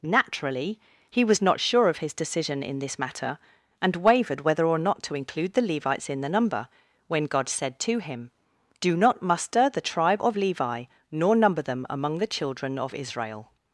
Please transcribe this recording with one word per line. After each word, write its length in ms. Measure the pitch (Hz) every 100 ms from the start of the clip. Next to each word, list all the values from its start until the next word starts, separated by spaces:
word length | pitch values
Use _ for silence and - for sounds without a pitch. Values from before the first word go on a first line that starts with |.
Naturally 760 | 156 135 - - 143 131 160 220 _ _ _
he 140 | 240
was 180 | 226 208
not 180 | 190 -
sure 280 | - 240 208
of 80 | 156
his 160 | 151
decision 500 | - 160 165 156 139
in 160 | 139 139
this 180 | 139 -
matter, 400 | 131 - 127 147 _ _ _ _
and 140 | 185
wavered 460 | 175 196 247 226 185
whether 240 | 156 156
or 140 | 165 165
not 240 | 175 -
to 120 | -
include 380 | 143 139 156 185
the 80 | 254
Levites 480 | 226 151 135 135 -
in 120 | 135
the 80 | 139
number, 380 | 196 233 110 120 _ _ _ _
when 180 | 156
God 240 | 147 139 131
said 300 | - 135 127
to 180 | - 233
him: 320 | 160 120 120 _ _ _ _ _
"Do 160 | 180
not 260 | 170 233 -
muster 480 | 180 175 - 226 269
the 120 | 180
tribe 400 | - - 165 208
of 140 | - 202
Levi, 500 | 196 175 127 120 123 _ _
nor 240 | 151 175 226
number 260 | 214 160
them 240 | 143 127 127
among 280 | 139 147 160
the 80 | 214
children 500 | - 143 131 135 135
of 160 | 131
Israel." 580 | - 127 123 110 107 107 _ _